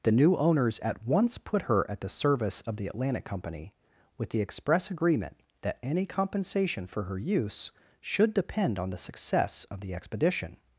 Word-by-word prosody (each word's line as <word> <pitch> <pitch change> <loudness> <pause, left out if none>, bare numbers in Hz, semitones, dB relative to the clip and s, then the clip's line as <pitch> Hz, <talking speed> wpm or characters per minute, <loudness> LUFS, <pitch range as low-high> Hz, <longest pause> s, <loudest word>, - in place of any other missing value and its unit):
The 110 - +4
new 145 +11 +7
owners 145 -8 +3
at 110 0 -4
once 225 - +3
put 205 -4 -2
her 105 -5 +2
at 105 - -6
the 95 - -6
service 120 -7 +3
of 110 -2 -6
the 100 -2 -5
Atlantic 130 +5 -3
Company, 85 -5 -8 0.4
with - - -5
the 110 - -1
express 155 - +1
agreement 170 -3 +1 0.3
that - - -3
any 175 +9 0
compensation 195 - -1
for 105 +3 -5
her 95 0 -6
use 125 - -1 0.3
should 215 +1 +2
depend 190 - 0
on 95 +1 -3
the 90 - -6
success - - 0
of 100 -1 -11
the 95 -2 -7
expedition. 90 - -1
125 Hz, 180 wpm, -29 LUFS, -, 0.4 s, new